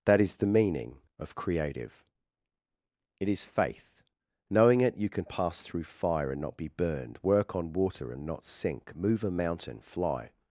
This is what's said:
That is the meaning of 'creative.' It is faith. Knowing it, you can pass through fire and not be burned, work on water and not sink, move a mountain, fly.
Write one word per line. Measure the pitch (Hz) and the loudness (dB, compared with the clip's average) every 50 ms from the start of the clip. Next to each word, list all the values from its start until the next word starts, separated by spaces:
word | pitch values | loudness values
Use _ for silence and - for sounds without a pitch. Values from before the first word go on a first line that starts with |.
| _ | _
That | - 104 101 | 6 6 6
is | 104 92 - | 6 2 2
the | - 107 | 0 0
meaning | 101 104 110 110 98 80 67 57 58 65 67 _ _ _ - | 4 6 6 4 4 0 -2 -6 -8 -12 -18 _ _ _ -14
of | - - - | -14 -12 -10
'creative.' | - - 98 87 82 78 73 65 64 58 55 - - _ _ _ _ _ _ _ _ _ _ _ _ _ _ _ _ _ _ _ _ _ _ _ _ | -6 -4 -2 0 0 -2 -2 -4 -8 -10 -12 -14 -20 _ _ _ _ _ _ _ _ _ _ _ _ _ _ _ _ _ _ _ _ _ _ _ _
It | 98 101 | 0 0
is | 101 - - | 0 -2 -4
faith. | - - - 92 64 58 - - - - _ _ _ _ _ _ _ _ _ _ _ | -4 0 0 0 0 -2 -10 -18 -20 -20 _ _ _ _ _ _ _ _ _ _ _
Knowing | 98 107 113 120 123 123 | 4 6 6 8 6 6
it, | 127 123 - | 4 2 0
you | - 104 | -2 -4
can | 101 - 104 90 | -2 -2 -4 -6
pass | - - - 92 85 85 - | -4 -4 -2 -2 -2 -2 -6
through | - - - 85 80 | -10 -6 -6 -6 -6
fire | - - - - 87 82 78 73 67 | -8 -8 -2 0 0 0 0 0 -2
and | 67 71 | -4 -4
not | 76 69 - | -6 -8 -8
be | - 80 | -10 -12
burned, | 76 _ - 87 82 78 67 62 57 58 - - | -10 _ -2 -2 -2 -2 -4 -6 -10 -14 -4 2
work | 92 101 101 104 - - | 4 4 4 2 0 -4
on | 92 82 82 | -4 -4 -2
water | 80 92 95 95 - - 67 58 | 0 0 0 0 0 -6 -10 -8
and | 60 67 73 | -8 -8 -6
not | 80 80 - - | -8 -8 -6 -4
sink, | - - - - 92 71 58 _ - - | -2 -2 0 -2 -2 -4 -4 _ -16 -8
move | 78 90 107 113 104 110 | -2 0 0 0 0 0
a | 98 | -2
mountain, | 90 87 87 85 85 85 - - 57 55 | -2 0 0 -2 -2 -4 -6 -10 -12 -14
fly. | - - - 85 90 82 69 60 57 55 _ _ _ _ | -16 -10 -4 -2 0 0 0 -2 -6 -12 _ _ _ _